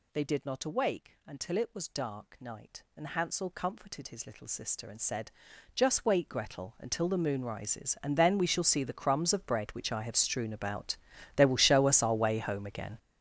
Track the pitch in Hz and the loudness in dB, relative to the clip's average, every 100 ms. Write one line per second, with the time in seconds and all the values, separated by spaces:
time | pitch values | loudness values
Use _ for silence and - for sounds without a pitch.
0 | _ 156 143 143 - 131 156 202 254 110 | _ -4 0 0 -2 -6 -4 0 0 -2
1 | - _ - 143 - 180 233 202 - - | -12 _ -16 -12 -4 -2 -2 -6 -8 -6
2 | 120 104 - - 127 110 - - _ - | -6 -6 -14 -14 -12 -12 -14 -20 _ -12
3 | 147 165 165 - 185 - 185 220 - - | -6 -4 -4 -4 -6 -4 -6 -6 -14 -14
4 | 131 117 - 107 - - 113 - - 107 | -12 -12 -14 -14 -10 -8 -6 -8 -10 -8
5 | - 110 110 _ - - - - 254 - | -4 -4 -6 _ -20 -20 -12 0 2 4
6 | 226 190 - 131 107 - 92 - 123 - | 4 2 2 -6 -6 -8 -10 -10 -8 0
7 | 175 185 160 135 123 107 110 - - - | 0 2 2 0 -2 -6 -4 -4 -4 -4
8 | 143 143 170 202 180 - 170 151 131 - | 0 6 6 6 2 2 2 2 -2 -2
9 | 151 139 170 196 - 117 107 113 - 110 | 0 2 2 0 0 -2 -2 -6 -4 -4
10 | 113 - - 131 113 107 101 101 - - | -2 0 0 -2 -4 -4 -4 -4 -6 -10
11 | - - - - 139 127 - 139 139 135 | -10 -20 -6 4 6 8 6 8 8 6
12 | 113 113 110 110 107 101 101 - 98 113 | 4 2 2 2 -2 -4 -6 -8 -10 -12
13 | _ _ | _ _